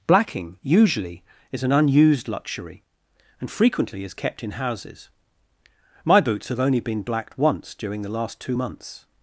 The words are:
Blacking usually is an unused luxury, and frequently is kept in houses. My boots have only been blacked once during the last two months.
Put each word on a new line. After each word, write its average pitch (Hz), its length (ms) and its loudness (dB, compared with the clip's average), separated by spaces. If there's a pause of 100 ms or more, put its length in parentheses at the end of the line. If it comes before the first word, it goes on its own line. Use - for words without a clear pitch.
Blacking 107 540 0
usually 131 600 2 (280)
is 131 120 -6
an 127 80 0
unused 147 560 4
luxury, 90 560 -8 (560)
and 135 100 -8
frequently 117 540 0
is 98 100 -10
kept - 300 -6
in 107 80 -6
houses. 120 580 -8 (960)
My 180 180 6
boots 117 260 -2
have 123 120 -4
only 131 200 2
been 110 240 -4
blacked 113 340 -6
once 135 380 -2
during 104 260 -6
the 101 80 -8
last 110 300 -6
two 127 180 -4
months. - 500 -8 (180)